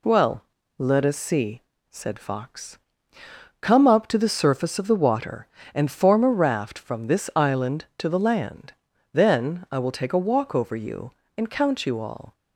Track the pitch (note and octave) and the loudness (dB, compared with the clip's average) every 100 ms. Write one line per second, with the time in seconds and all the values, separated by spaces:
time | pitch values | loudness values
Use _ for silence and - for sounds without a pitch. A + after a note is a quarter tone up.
0 | G#3+ A3+ B2 A2+ _ _ _ _ C3 C#3 | 4 4 2 -2 _ _ _ _ 0 2
1 | C#3+ C#3+ - D#3 G#2+ A#2+ _ _ _ - | 2 -2 -2 -2 -2 -8 _ _ _ -10
2 | - G2+ - G2+ A#2 - - - _ _ | -8 -8 -8 -8 -10 -18 -20 -20 _ _
3 | _ - - - - _ - B3 C#4 A3 | _ -20 -20 -20 -20 _ 2 6 6 4
4 | - A3 G#3+ - D3+ C3+ E3 - G3 G#3+ | 2 -2 0 0 0 0 -4 -6 -2 2
5 | C#3 A2 - - - _ - - D3 - | 2 0 -6 -14 -18 _ -10 -4 -4 2
6 | F#3+ G#3+ B3+ A3 D3+ A2 G#2 - - A#2 | 4 6 2 2 2 0 -6 -14 -10 -8
7 | A2+ F#3+ - D#3+ C#3+ C3+ B2+ D3+ - - | -2 -2 -2 0 0 0 -2 -4 -10 -8
8 | E3 F3+ A3 A3+ A2+ - - _ _ _ | -4 0 0 -2 -4 -12 -20 _ _ _
9 | _ C#3 G#3 C3+ B2+ F3 F#3 C3+ B2+ - | _ 2 4 4 0 -6 -6 -4 -4 -4
10 | C3 F3+ F#3 B3+ C4+ C3+ A#2 A2+ G#2+ - | -2 -2 0 -2 0 -4 -4 -8 -8 -10
11 | C3 _ _ - A3+ - C#4+ C4 - A2+ | -12 _ _ -8 -8 -2 -2 -2 -4 -4
12 | A2 A#2 - _ _ | -6 -12 -18 _ _